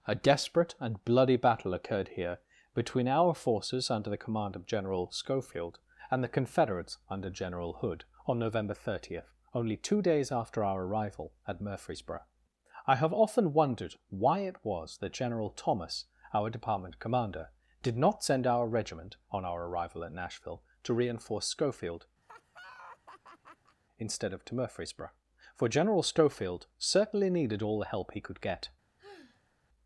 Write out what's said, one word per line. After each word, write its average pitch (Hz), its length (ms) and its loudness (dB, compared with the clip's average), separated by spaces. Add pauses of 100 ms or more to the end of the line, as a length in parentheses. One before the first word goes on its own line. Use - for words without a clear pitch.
A 107 80 0
desperate - 640 4
and 113 260 -6
bloody 127 300 8
battle 113 400 2
occurred 98 340 -2
here 87 300 -4 (340)
between 123 340 0
our 156 280 4
forces 123 560 0
under 107 180 -2
the 104 80 -2
command 104 380 -4
of 92 100 -10
General 95 460 -2
Schofield 85 680 -4 (300)
and 131 140 2
the - 120 -6
Confederates 120 640 0 (100)
under 95 220 -6
General 90 440 -6
Hood, 85 320 -4 (200)
on 120 140 0
November 107 340 -2
thirtieth, - 580 -6 (220)
only 113 240 0
two 208 240 0
days 156 300 2
after 117 320 -2
our 95 220 0
arrival 101 500 -4 (120)
at 95 140 -6
Murfreesboro. 92 600 -6 (640)
I 135 80 6
have 160 180 2
often 196 400 4
wondered 139 400 2 (160)
why 123 300 4
it - 260 -8
was 87 320 -4
that 95 160 -6
General 117 380 -2
Thomas, - 540 -2 (280)
our 107 160 2
department 104 480 -4
commander, 110 540 -2 (320)
did 120 120 0
not 160 280 4
send 131 240 2
our 120 200 4
regiment, 107 500 -4 (120)
on 98 160 -4
our 87 220 -4
arrival 85 360 -4
at 82 100 -10
Nashville, 85 500 -10 (180)
to 120 140 0
reinforce 117 500 -2
Schofield, 92 640 -4 (1900)
instead 104 360 -4
of 90 100 -12
to - 120 -8
Murfreesboro, 87 560 -6 (440)
for 175 140 2
General 180 320 4
Schofield 104 640 2 (100)
certainly 202 520 4
needed 120 320 2
all 107 180 0
the 101 100 -4
help 95 220 -4
he 101 80 -6
could - 220 -12
get. - 300 -4 (1160)